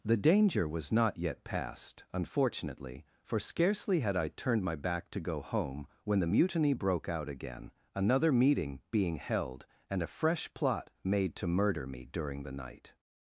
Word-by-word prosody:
The 115 +1 +4
danger 175 - +5
was 75 -1 -5
not 110 -3 +3
yet - - -3
past, - - -6
unfortunately, 65 +2 -2 0.2
for 110 - -1
scarcely 190 - +2
had 100 -8 0
I 80 -3 +1
turned 115 +2 0
my 85 -3 -1
back 85 +3 -3
to - - -3
go - - -3
home 70 +2 -3 0.2
when 105 -1 +3
the 85 0 +1
mutiny 155 - +4
broke 95 - 0
out 80 -3 -3
again, 65 -3 -9 0.2
another 130 +11 +4
meeting 120 - +3
being 95 -7 +1
held, 65 -2 -3 0.2
and 95 -3 -1
a - - -6
fresh 160 +1 0
plot - - -1
made 95 -2 +1
to - - -4
murder 95 -5 +1
me 65 0 -10
during 70 -4 -4
the 65 -1 -8
night. 65 -3 -11
95 Hz, 175 wpm, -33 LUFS, 75-120 Hz, 0.2 s, danger